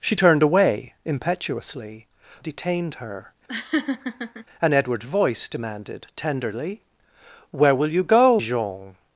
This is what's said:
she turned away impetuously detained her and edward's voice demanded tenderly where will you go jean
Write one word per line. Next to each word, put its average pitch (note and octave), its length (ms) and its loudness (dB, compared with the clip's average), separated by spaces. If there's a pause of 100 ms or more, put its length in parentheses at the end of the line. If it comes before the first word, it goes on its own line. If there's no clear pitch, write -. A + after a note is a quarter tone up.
she - 120 -2
turned E3 280 6
away D3 520 2 (100)
impetuously B2 1040 -6 (320)
detained F3 540 -4
her G2+ 400 -12 (1300)
and D3+ 140 2
edward's B2 320 0
voice D3+ 420 0
demanded G#2+ 680 -10
tenderly C#3 680 -6 (680)
where C#3+ 240 4
will D3+ 180 0
you F3 120 0
go A#3+ 340 6
jean G2+ 600 -4 (200)